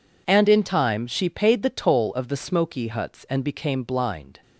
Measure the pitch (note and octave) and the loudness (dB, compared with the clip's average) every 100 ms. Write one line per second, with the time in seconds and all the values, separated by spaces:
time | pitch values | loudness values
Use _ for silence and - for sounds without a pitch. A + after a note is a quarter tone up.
0 | _ _ - G3+ G#3 G#3+ F#3+ F3+ B2 G#2+ | _ _ 2 4 6 4 4 0 2 0
1 | A#2+ - F3 - G#3+ A#3 B3+ - - C3 | -4 -4 -4 2 2 2 0 0 2 2
2 | A2 - B2 C#3 - E3+ E3 C3+ A2+ A2+ | 0 -4 -6 -8 -2 -2 -2 -4 -6 -6
3 | E2+ - - C3+ C3+ - D3+ C3 A#2+ B2+ | -8 -10 -6 -4 -4 -4 -4 -4 -2 -2
4 | B2 E2 C2+ - _ | -2 -4 -12 -20 _